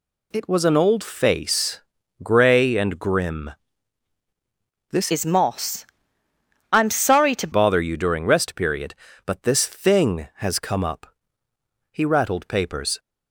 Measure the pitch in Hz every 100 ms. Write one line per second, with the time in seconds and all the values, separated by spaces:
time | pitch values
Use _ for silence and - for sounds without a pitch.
0 | _ _ _ 214 - 180 165 151 185 220
1 | - - 123 82 80 - - - _ _
2 | _ _ 95 117 127 123 131 110 101 85
3 | 98 95 87 80 73 - _ _ _ _
4 | _ _ _ _ _ _ _ _ _ 180
5 | - 156 156 185 143 - - - - _
6 | _ _ _ _ _ _ _ 214 220 -
7 | - 269 294 240 165 104 104 92 85 80
8 | 90 82 87 151 - - 82 71 71 -
9 | - - - 95 117 127 - - 185 196
10 | 135 85 76 _ 101 85 - 98 85 73
11 | - _ _ _ _ _ _ _ _ -
12 | 151 151 117 90 - 104 90 71 67 -
13 | _ _ _